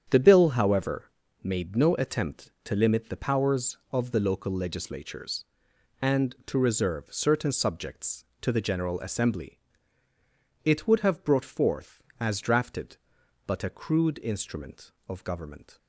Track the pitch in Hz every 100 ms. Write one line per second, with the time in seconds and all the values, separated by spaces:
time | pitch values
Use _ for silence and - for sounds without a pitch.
0 | - 131 151 190 165 120 101 98 85 73
1 | - _ _ _ 92 92 87 104 156 175
2 | 131 - 82 - - _ - 101 110 110
3 | - 90 - 139 139 135 123 - _ 131
4 | 123 117 98 92 98 95 90 85 - 71
5 | 76 65 67 - - _ _ _ _ _
6 | 135 135 131 - - 135 123 110 95 78
7 | - - 147 151 147 131 107 80 69 -
8 | - - _ _ - 117 104 90 90 90
9 | 98 - 120 95 71 _ _ _ _ _
10 | _ _ _ _ _ _ 160 151 - 220
11 | 202 170 - 135 - - 123 71 - _
12 | _ _ 113 104 - 117 123 - 73 -
13 | _ _ _ _ - 95 95 - - 160
14 | 165 147 113 104 - 78 69 - - _
15 | - 92 - 87 78 73 - _